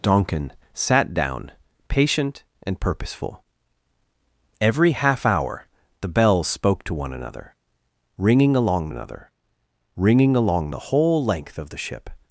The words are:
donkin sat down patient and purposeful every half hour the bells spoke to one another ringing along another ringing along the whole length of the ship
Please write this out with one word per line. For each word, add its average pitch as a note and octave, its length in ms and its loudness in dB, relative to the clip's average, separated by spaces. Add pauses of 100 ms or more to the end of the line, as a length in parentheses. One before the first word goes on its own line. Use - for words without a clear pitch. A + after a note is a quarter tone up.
donkin F#2+ 500 0 (220)
sat - 400 0
down C2+ 380 -4 (360)
patient C#3 560 -2 (200)
and F#2+ 160 -6
purposeful - 640 -6 (1160)
every C3 320 4
half C#3 340 0
hour E2+ 420 0 (340)
the F#2+ 60 -6
bells F#2+ 400 4
spoke - 380 -2
to - 80 -6
one C#2 200 -6
another B1+ 420 -12 (680)
ringing C3+ 340 4
along F#2 340 0
another - 440 -12 (680)
ringing B2+ 360 4
along F2 360 0
the - 200 -12
whole D#3 340 2
length E2+ 360 -4
of D2 100 -12
the - 80 -12
ship - 320 -12 (200)